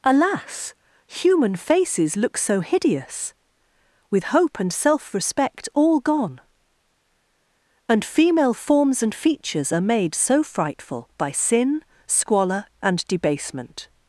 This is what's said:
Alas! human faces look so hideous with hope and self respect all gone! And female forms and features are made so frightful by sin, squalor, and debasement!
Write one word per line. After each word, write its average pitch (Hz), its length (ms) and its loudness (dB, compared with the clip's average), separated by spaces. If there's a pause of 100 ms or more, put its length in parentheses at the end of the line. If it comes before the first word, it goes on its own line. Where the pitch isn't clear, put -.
Alas! 302 680 0 (320)
human 302 500 2
faces 202 600 0
look 214 200 -2
so 196 240 0
hideous 196 720 -2 (760)
with 196 140 0
hope - 360 0
and 185 120 -2
self - 420 -2
respect - 600 -4
all 302 260 4
gone! 240 400 -2 (1500)
And 226 160 2
female 311 480 2
forms 285 500 2
and 220 100 -2
features - 580 -2
are 170 100 0
made 202 340 0
so 277 260 2
frightful 147 760 -6
by 143 140 -4
sin, 262 520 0 (240)
squalor, 196 580 0 (160)
and 185 260 -2
debasement! 147 840 -4 (200)